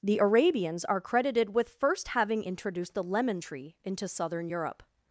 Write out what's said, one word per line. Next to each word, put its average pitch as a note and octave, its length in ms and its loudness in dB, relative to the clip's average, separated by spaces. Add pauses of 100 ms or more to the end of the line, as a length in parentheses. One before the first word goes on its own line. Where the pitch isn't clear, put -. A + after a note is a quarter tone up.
The G#3 140 2
Arabians G#3 680 4
are G3 140 0
credited A#3 540 0
with A#3 160 2 (100)
first E4+ 300 0
having A3 340 0
introduced F3+ 520 -6
the G3 80 -2
lemon G3+ 360 0
tree D3+ 460 -10
into F#3+ 240 -6
southern E3+ 420 -4
Europe. E3 360 -6 (280)